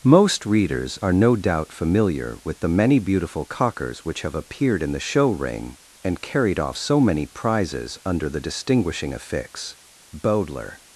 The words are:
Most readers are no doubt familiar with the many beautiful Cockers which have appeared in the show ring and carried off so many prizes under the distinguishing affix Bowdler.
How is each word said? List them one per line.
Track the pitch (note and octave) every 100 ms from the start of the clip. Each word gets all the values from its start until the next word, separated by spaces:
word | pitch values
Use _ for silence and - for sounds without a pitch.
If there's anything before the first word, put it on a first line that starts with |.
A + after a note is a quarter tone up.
Most | C3 E3+ G#3 - G#2
readers | G#2+ F#2 B1+ B1+ -
are | G2
no | F2+ A#2
doubt | A#2 F#2+ D#2+ D#2
familiar | - E2 G2+ G#2 C#2+ A#1+ A1+
with | E2 D#2+
the | E2+
many | F2 A#2 C#3
beautiful | F#2+ F#2+ E2 D#2+
Cockers | C#2+ - B2 - B1+ A#1+
which | D#2+ D#2
have | E2+ D#2
appeared | - - C3+ F#2+
in | D2+
the | C#2+
show | - C#3+ C#3
ring | E2+ C2 A1 A#1+ B1+ - -
and | F#2+ F2
carried | - D3 A2+ E2+
off | C#2+ B1+
so | - D3
many | A#2+ D2+
prizes | C#2+ - A#2 A2 E2+ C2+ A#1 -
under | F#2 F2 D2+
the | C#2+
distinguishing | D#2 - - C3 E2+ - D2
affix | A#1+ - D2 B1+ - - - - - -
Bowdler. | D#2 A2 G#2+ D#2 C2+ G#1+ - -